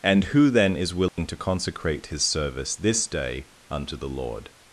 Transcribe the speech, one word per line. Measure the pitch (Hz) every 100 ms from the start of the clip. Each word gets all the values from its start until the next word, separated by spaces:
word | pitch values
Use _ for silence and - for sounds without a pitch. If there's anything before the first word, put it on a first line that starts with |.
And | 95 98
who | 90 143 147
then | 120 98
is | 87 87
willing | 87 92 - 82
to |
consecrate | - - 90 - - 82 73
his | - 76
service | - 80 73 65 65
this | - 101 113 -
day | 80 64 64 - - -
unto | 73 69 69
the | 67
LORD? | 65 62 53 - _ _